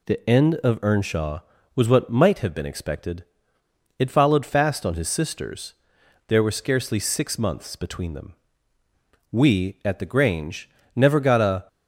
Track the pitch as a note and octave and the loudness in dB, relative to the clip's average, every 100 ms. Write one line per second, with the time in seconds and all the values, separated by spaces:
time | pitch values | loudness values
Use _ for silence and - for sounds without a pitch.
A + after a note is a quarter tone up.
0 | - G#2 - B2 D#3 E3 B2+ A2+ G#2 G#2 | -4 -4 2 4 4 2 0 0 0 0
1 | G2 E2 D2+ D2+ _ _ _ - A#2 B2+ | 0 -4 -4 -8 _ _ _ -2 2 2
2 | - A#2 F#3 F#3+ F#2+ D#2+ C#2+ - - D2 | 2 2 2 2 -4 -6 -8 -8 -8 -8
3 | - F2 - _ _ _ _ _ _ _ | -8 -10 -14 _ _ _ _ _ _ _
4 | C3 D3+ C#3+ D3+ - C#3+ D3+ C#3+ G2 E2 | 0 4 4 2 2 0 2 0 -4 -4
5 | D#2+ - D#3+ - A1+ - - _ _ _ | -4 -4 -4 -6 -10 -12 -16 _ _ _
6 | _ _ _ A2 A2 - - C3 - G#2+ | _ _ _ 2 2 -2 -2 -2 0 -4
7 | - - D3 - G#2+ C#2+ - - F2+ - | -2 -4 -6 -4 -4 -4 -12 -12 -10 -8
8 | F2 C#2+ - - _ _ _ _ _ _ | -8 -8 -14 -20 _ _ _ _ _ _
9 | _ _ _ A2 D3 F#2+ F#2 - G#2 F#2 | _ _ _ 2 4 4 0 -4 -6 -4
10 | F2 B2+ C#3 E2 D#2 - - _ _ A#2+ | -4 0 0 0 -8 -12 -18 _ _ 2
11 | C#3 D3 C3+ A#2+ G#2 F#2 - _ | 4 4 2 4 2 0 -8 _